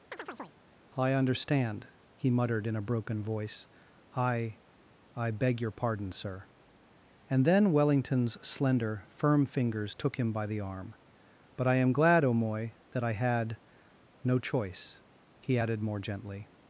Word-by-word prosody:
"I 130 Hz, +1 st, +2 dB
understand," 130 Hz, -3 st, +1 dB, 0.3 s
he 130 Hz, -, 0 dB
muttered 120 Hz, -3 st, +1 dB
in 110 Hz, -, -2 dB
a 110 Hz, -, -3 dB
broken 110 Hz, 0 st, -3 dB
voice, 105 Hz, 0 st, -6 dB, 0.5 s
"I 120 Hz, -4 st, -1 dB, 0.6 s
I 115 Hz, -1 st, -2 dB
beg 120 Hz, +2 st, 0 dB
your 115 Hz, -2 st, -2 dB
pardon, 105 Hz, -3 st, -3 dB
sir." 95 Hz, 0 st, -9 dB, 0.8 s
And 130 Hz, 0 st, +4 dB
then 195 Hz, +1 st, +6 dB
Wellington's 135 Hz, -5 st, +3 dB
slender, 115 Hz, -7 st, 0 dB
firm 150 Hz, -1 st, +4 dB
fingers 115 Hz, -6 st, -2 dB
took 140 Hz, -3 st, -3 dB
him 115 Hz, -3 st, 0 dB
by 110 Hz, -1 st, -3 dB
the 105 Hz, 0 st, -4 dB
arm. 95 Hz, -1 st, -10 dB, 0.6 s
"But 125 Hz, -, -1 dB
I 130 Hz, -, +5 dB
am 130 Hz, 0 st, +4 dB
glad, 165 Hz, +3 st, +7 dB
O'Moy, 115 Hz, -3 st, 0 dB, 0.2 s
that 125 Hz, -, -3 dB
I 115 Hz, -1 st, 0 dB
had 115 Hz, 0 st, -1 dB, 0.7 s
no 125 Hz, 0 st, +3 dB
choice," 120 Hz, -7 st, -5 dB, 0.4 s
he 130 Hz, -2 st, +1 dB
added 115 Hz, -2 st, 0 dB
more 105 Hz, -1 st, -3 dB
gently. 100 Hz, 0 st, -9 dB
115 Hz, 140 wpm, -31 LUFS, 110-130 Hz, 0.8 s, glad